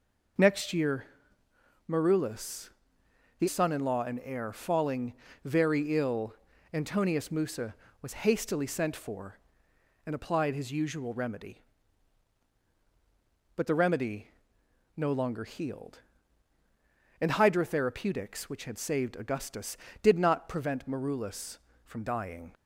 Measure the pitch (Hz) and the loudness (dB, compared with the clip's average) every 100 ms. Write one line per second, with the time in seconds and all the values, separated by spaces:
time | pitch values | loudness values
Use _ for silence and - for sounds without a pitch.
0 | _ _ _ - 196 196 - 175 151 135 | _ _ _ 6 6 6 -4 0 2 0
1 | - _ _ _ _ _ _ _ - 165 | -6 _ _ _ _ _ _ _ -4 2
2 | 160 190 123 107 - - - _ _ _ | 4 4 2 -4 -10 -12 -14 _ _ _
3 | _ _ _ _ 170 - 175 147 135 123 | _ _ _ _ 0 4 2 2 2 0
4 | 123 123 131 131 110 104 - 165 151 127 | 0 -4 -6 -4 -4 -6 0 2 2 0
5 | 123 - - - 139 160 160 151 147 156 | -4 -8 -20 -14 0 4 4 2 2 2
6 | 135 117 110 - _ _ _ 156 147 196 | 2 0 -4 -8 _ _ _ -4 -2 0
7 | 190 156 - 156 151 - 113 - - _ | 2 0 -2 -2 -2 -4 -8 -8 -20 _
8 | 135 - 214 226 - 156 139 - 156 - | -14 0 2 2 0 -2 -2 -2 -2 -4
9 | - 98 98 - _ _ _ _ _ _ | -10 -10 -10 -16 _ _ _ _ _ _
10 | - 151 - 165 151 139 127 147 151 156 | -8 -8 0 2 2 -2 -4 -2 -2 -2
11 | 123 117 123 101 98 - _ _ _ _ | -6 -4 -4 -6 -12 -16 _ _ _ _
12 | _ _ _ _ _ _ _ _ _ _ | _ _ _ _ _ _ _ _ _ _
13 | _ _ _ _ _ - 170 156 180 160 | _ _ _ _ _ -6 0 4 4 4
14 | 120 107 - _ _ _ _ _ _ - | 0 -4 -12 _ _ _ _ _ _ -4
15 | 147 131 127 110 113 - 151 - - - | -2 0 -2 -4 -8 -6 -8 -8 -14 -20
16 | _ _ _ _ _ _ _ _ _ _ | _ _ _ _ _ _ _ _ _ _
17 | _ _ 160 147 214 175 160 156 127 - | _ _ -2 6 6 6 2 2 0 -2
18 | 202 143 98 - - 139 - 110 - 143 | -4 -4 -6 -10 -10 -10 -10 -8 -2 -2
19 | 123 - 127 135 - 107 - - - - | -2 -4 -4 -4 -4 -10 -10 -12 -16 4
20 | 214 175 175 165 - 165 143 135 135 135 | 6 6 4 4 0 -4 -2 -4 -4 -4
21 | 135 139 104 - - - _ _ _ 113 | -2 -4 -4 -8 -12 -14 _ _ _ -8
22 | 110 120 95 85 82 - | -4 -4 -6 -10 -14 -18